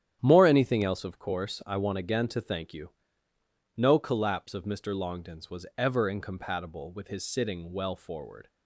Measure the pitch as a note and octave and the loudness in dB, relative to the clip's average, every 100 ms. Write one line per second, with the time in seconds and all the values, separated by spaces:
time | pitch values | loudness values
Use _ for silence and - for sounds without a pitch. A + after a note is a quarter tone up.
0 | _ _ B2 E3+ F3+ C#3+ B2 A#2 G2 F#2 | _ _ 8 10 10 8 6 2 2 -2
1 | F#2+ - - F#2 G2 - - G2 G2+ F#2+ | -6 -10 -6 -4 -4 -8 -6 -2 -2 -2
2 | F2 A2 A#2+ A#2+ - F2+ D#2+ D2+ D2+ _ | 0 0 0 -4 -4 -6 -6 -12 -14 _
3 | _ _ _ _ _ _ _ - B2+ D3+ | _ _ _ _ _ _ _ 0 4 4
4 | - A#2+ G#2 F#2 - G2 F#2+ G2+ - G2 | 2 -2 0 -2 -6 -8 -6 -6 -6 -4
5 | F2+ F2+ E2+ D#2+ - F2 F2+ - C3 B2+ | -4 -8 -12 -16 -12 -12 -10 -4 0 2
6 | G#2 G2+ G2+ F#2 - F2+ F2 E2 D2+ F#2 | 0 -2 -6 -10 -6 -6 -6 -12 -12 -12
7 | F#2+ G2 - C3 A2 F2+ E2+ F#2 F#2+ F2 | -10 -8 -6 -4 -4 -6 -8 -6 -6 -6
8 | - D#2+ A#1+ G1+ - _ | -10 -12 -12 -18 -20 _